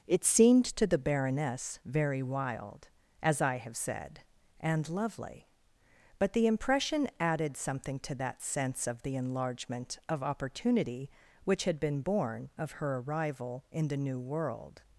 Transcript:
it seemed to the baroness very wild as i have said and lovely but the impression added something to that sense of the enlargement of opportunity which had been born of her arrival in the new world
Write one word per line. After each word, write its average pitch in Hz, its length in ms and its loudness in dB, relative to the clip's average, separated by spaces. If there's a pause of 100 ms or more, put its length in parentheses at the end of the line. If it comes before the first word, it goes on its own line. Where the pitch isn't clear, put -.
it - 180 2
seemed 240 400 8
to - 220 2
the 175 100 4
baroness 135 880 0
very 143 360 0
wild 127 680 -6 (320)
as 156 200 2
i 131 160 2
have 117 200 -10
said 113 440 -6 (380)
and 156 300 0
lovely 185 580 -6 (720)
but 196 140 2
the 226 140 4
impression 269 640 2 (100)
added 160 380 0
something 135 420 -4
to - 160 -6
that 123 260 -6
sense - 460 -2
of 120 140 -4
the 135 140 -4
enlargement 127 840 -4 (120)
of 156 120 -2
opportunity 139 880 -2 (340)
which 190 200 0
had 165 160 0
been 147 220 0
born 131 580 -2
of 160 140 -6
her 139 260 -2
arrival 131 760 -4
in 156 160 0
the 139 100 -2
new 135 220 -2
world 143 600 -6 (160)